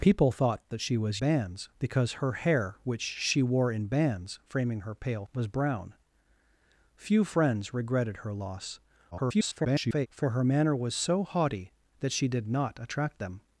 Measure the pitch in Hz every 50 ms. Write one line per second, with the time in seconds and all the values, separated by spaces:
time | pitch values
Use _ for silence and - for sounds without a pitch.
0 | - 190 202 - 156 131 117 - 135 120 107 - _ _ 120 110 - - 123 110
1 | 110 107 101 101 131 147 160 143 107 90 90 98 - - _ _ 135 123 - 135
2 | 123 113 - - 143 131 113 - - 170 160 127 101 92 - _ _ 127 117 113
3 | - - - - - - - 143 131 123 127 131 127 123 113 107 104 101 127 143
4 | 160 147 110 90 90 98 - - _ _ - 139 127 120 117 107 92 113 107 _
5 | - 131 117 107 98 - - 127 117 104 - 139 143 147 131 98 90 95 - _
6 | _ _ _ _ _ _ _ _ _ _ _ _ _ _ _ _ _ _ _ _
7 | - - 208 220 202 - - 170 160 139 117 104 98 - - 123 117 117 131 127
8 | 120 113 98 - - 110 104 101 98 95 95 92 - - - - _ _ _ _
9 | _ _ - - 135 123 - 208 220 - - - 160 127 139 147 - 120 - 151
10 | 135 - - - 151 131 113 127 127 127 135 147 156 156 147 123 123 120 - -
11 | - - 175 196 196 - - 180 160 139 110 98 90 - _ _ _ _ _ _
12 | 139 135 - - 143 127 123 123 107 107 120 139 143 113 - - 117 - - 143
13 | 147 147 _ _ 107 92 90 95 _ _ _ _